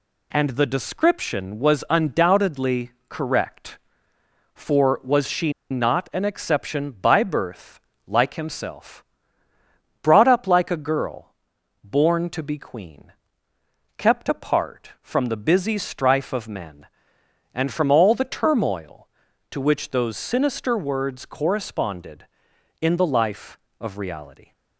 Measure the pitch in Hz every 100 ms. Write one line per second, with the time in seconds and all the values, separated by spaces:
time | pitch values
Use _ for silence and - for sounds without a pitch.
0 | _ _ _ 147 147 123 139 135 - -
1 | 330 349 - 104 95 107 143 151 - 165
2 | 156 143 170 196 196 135 131 123 120 _
3 | _ - 127 123 85 _ - - _ _
4 | _ _ _ _ _ _ - 143 135 135
5 | 127 143 139 - 160 - _ 131 120 151
6 | - 180 202 - - 147 - 147 143 110
7 | 117 156 214 139 92 - - - _ _
8 | - 110 135 - 156 - 98 73 - -
9 | _ _ _ _ _ _ _ _ _ _
10 | 151 170 240 247 - 180 175 160 147 156
11 | 92 - - _ _ _ _ _ 101 139
12 | 160 170 170 - 143 147 - 120 87 73
13 | - _ _ _ _ _ _ _ _ -
14 | 208 240 - - - 120 80 - - -
15 | _ 143 123 110 110 185 185 214 - -
16 | 131 135 - 127 110 101 82 73 71 _
17 | _ _ _ _ _ - 135 - 143 147
18 | 190 220 262 - 311 277 135 90 76 -
19 | _ _ _ _ _ 143 139 147 - 127
20 | 120 107 - 254 277 - - 233 143 135
21 | 135 127 - - 156 208 - - 113 92
22 | 82 76 - _ _ _ _ _ 160 170
23 | 175 127 110 98 - - _ _ 110 98
24 | 95 80 69 69 - _ _